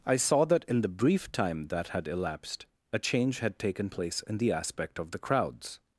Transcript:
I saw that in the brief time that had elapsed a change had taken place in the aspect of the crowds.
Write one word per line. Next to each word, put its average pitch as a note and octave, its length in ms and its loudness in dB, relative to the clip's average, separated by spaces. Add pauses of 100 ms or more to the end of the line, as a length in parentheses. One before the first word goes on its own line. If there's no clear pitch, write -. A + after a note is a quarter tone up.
I C3 100 4
saw D3 300 4
that E3 200 4
in A#2+ 160 2
the G#2 60 0
brief A#2 440 2
time E2 360 -2
that E2+ 220 -4
had E2+ 180 -2
elapsed D#2+ 580 -4 (280)
a A2+ 60 0
change B2+ 400 0
had G#2+ 180 -2
taken G2+ 320 -2
place F2 340 -4
in A2 160 -4
the A2+ 140 2
aspect D#2+ 460 -4
of D#2+ 140 -6
the F#2+ 80 -8
crowds. E2 600 -2 (180)